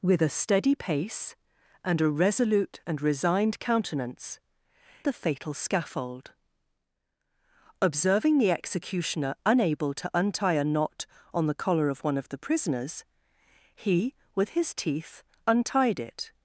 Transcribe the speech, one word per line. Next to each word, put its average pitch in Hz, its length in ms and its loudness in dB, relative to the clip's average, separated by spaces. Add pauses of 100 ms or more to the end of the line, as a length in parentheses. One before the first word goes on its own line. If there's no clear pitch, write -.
With 180 200 4
a 151 60 2
steady 196 440 2
pace, - 640 -4 (500)
and 170 160 2
a 156 80 4
resolute 202 800 2
and 156 160 -4
resigned 175 560 0
countenance, 156 800 -4 (640)
the 285 100 0
fatal 151 400 -4
scaffold. 127 760 -6 (1500)
Observing 202 560 2
the 220 100 6
executioner 170 840 -2 (100)
unable 170 480 2
to - 220 -8
untie 185 420 2
a 143 60 2
knot 151 420 0 (300)
on 170 100 2
the 151 160 -2
collar 165 260 2
of 139 160 -4
one 143 140 0
of 135 120 -6
the 139 100 -8
prisoners, 147 680 -4 (680)
he 202 400 0 (180)
with 196 160 0
his - 240 -2
teeth - 480 -6 (240)
untied 240 540 2
it. - 320 -12 (140)